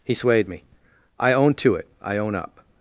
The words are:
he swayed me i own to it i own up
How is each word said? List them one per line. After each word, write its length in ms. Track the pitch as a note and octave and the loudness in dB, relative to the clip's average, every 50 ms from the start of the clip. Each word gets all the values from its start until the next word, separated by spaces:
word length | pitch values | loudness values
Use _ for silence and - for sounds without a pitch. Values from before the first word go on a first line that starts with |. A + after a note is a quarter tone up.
| _ | _
he 120 | - A#2+ | -4 -4
swayed 360 | - - B2 A#2 A2+ G2+ | 0 2 2 2 2 0
me 180 | F#2+ F2+ D#2 _ _ _ _ _ _ _ _ _ _ _ _ | -2 -8 -16 _ _ _ _ _ _ _ _ _ _ _ _
i 140 | A#2+ B2+ B2+ | 0 2 2
own 220 | C3 C#3 D3 C#3 | 4 2 2 2
to 200 | - - C3 F#2 | 2 2 0 0
it 140 | D#2+ - _ _ _ | 0 -4 _ _ _
i 160 | - F#2+ G2+ | -8 -6 -4
own 180 | G#2 G#2+ G#2+ G#2 | -4 -4 -4 -4
up 320 | F2+ D#2+ - _ - _ _ _ _ | -6 -8 -10 _ -20 _ _ _ _